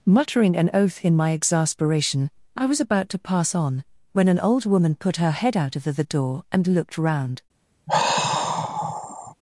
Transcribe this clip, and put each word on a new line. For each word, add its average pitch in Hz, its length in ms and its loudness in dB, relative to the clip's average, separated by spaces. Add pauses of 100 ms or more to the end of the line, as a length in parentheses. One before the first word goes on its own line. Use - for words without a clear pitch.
Muttering 208 520 4
an 170 160 2
oath 196 320 0
in 170 100 6
my 160 160 2
exasperation, 156 1000 0 (260)
I 262 80 -2
was 285 160 0
about 196 280 0
to 185 100 -8
pass 180 340 -2
on, 139 300 -2 (300)
when 190 140 4
an 180 120 4
old 240 260 0
woman 180 300 2
put - 220 -4
her 170 120 0
head 233 260 -2
out 143 200 -2
of 143 80 -6
the 151 80 -2
the 147 120 -2
door 135 480 -2
and 190 140 2
looked 180 320 0
round. 147 460 -2 (2000)